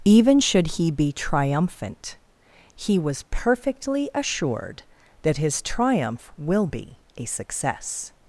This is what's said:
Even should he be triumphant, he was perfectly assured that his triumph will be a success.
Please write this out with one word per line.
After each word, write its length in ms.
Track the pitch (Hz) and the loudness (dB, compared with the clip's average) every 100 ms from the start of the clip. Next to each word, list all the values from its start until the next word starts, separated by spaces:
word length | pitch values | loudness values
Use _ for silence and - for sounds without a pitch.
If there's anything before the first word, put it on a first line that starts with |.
Even 360 | 196 220 240 277 | 8 8 8 4
should 300 | - 190 160 | 4 2 2
he 240 | - 165 | 0 -2
be 200 | 143 147 | 2 -2
triumphant, 1040 | - - 147 139 143 175 - 101 - - - _ _ _ _ _ | -2 -2 0 0 0 -2 -4 -12 -12 -16 -18 _ _ _ _ _
he 220 | - - 196 | -10 -2 0
was 280 | 151 139 - | 0 -6 -4
perfectly 800 | - 233 240 269 247 - 277 285 | -2 0 0 -2 -6 -6 -4 -4
assured 680 | 285 285 - 139 113 95 - - _ _ _ | -4 -4 -4 -4 -4 -8 -16 -20 _ _ _
that 140 | 156 143 | -2 0
his 240 | 156 - | -2 -4
triumph 720 | - - 254 233 113 117 - - | -4 0 2 2 0 -6 -12 -10
will 300 | 147 202 | -2 0
be 340 | 185 120 - 131 _ - | 0 -4 -12 -20 _ -12
a 80 | |
success. 840 | 120 - - - 139 - - - - _ | -10 -8 -8 -4 -4 -4 -10 -12 -14 _